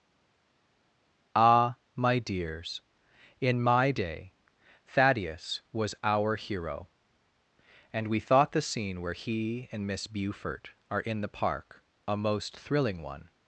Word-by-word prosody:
"Ah, 120 +2 +7 0.2
my 125 0 +3
dears, 85 -7 -6 0.6
in 125 -2 +2
my 125 +3 +5
day, 95 -5 -5 0.5
Thaddeus 105 - +2
was 110 -2 -3
our 105 +1 +2
hero, 100 -5 -7 1.0
and 110 -1 -2
we 110 0 +1
thought 130 +6 +5
the 160 - +1
scene 100 -11 -4
where 85 0 -4
he 115 +4 -4
and 105 -3 -5
Miss 95 -1 -4
Beaufort 100 -2 -6 0.2
are - - 0
in 110 -2 -4
the 105 - -4
Park - - -4 0.2
a 105 0 0
most 105 0 -2
thrilling 130 - -1
one. 70 +3 -12
110 Hz, 125 wpm, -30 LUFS, 95-120 Hz, 1.0 s, Ah